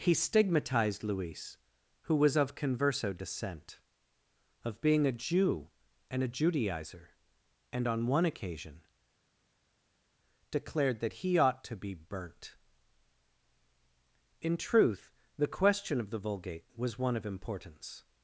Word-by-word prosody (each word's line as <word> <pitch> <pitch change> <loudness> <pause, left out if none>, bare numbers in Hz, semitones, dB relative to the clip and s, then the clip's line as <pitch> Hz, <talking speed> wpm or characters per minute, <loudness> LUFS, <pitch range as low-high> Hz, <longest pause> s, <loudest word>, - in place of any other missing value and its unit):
He 175 -2 +5
stigmatized 145 - +3
Luis, 95 -6 -5 0.5
who 160 - +2
was 150 -1 +5
of 145 -2 +2
converso 130 -7 0
descent, 85 -1 -8 0.8
of 115 -3 -6
being 155 -1 +5
a 135 - +3
Jew 125 - +1 0.4
and 130 0 -1
a - - +1
Judaizer 105 - -1 0.6
and, 125 -1 -1
on 115 0 0
one 150 +7 +4
occasion, 85 - -6 1.7
declared 135 -7 0
that 115 - -2
he 185 -1 +1
ought 130 -4 +4
to 115 - -7
be 100 -1 -8
burnt. 90 +1 -11 1.8
In 165 +1 0
truth 150 - +3 0.2
the 145 -1 +1
question 200 -8 +2
of 105 -2 -6
the 110 - -3
Vulgate 95 -5 -6
was 120 0 -4
one 125 -2 +1
of 110 -2 -4
importance. 95 -5 -9
120 Hz, 120 wpm, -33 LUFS, 95-150 Hz, 1.8 s, He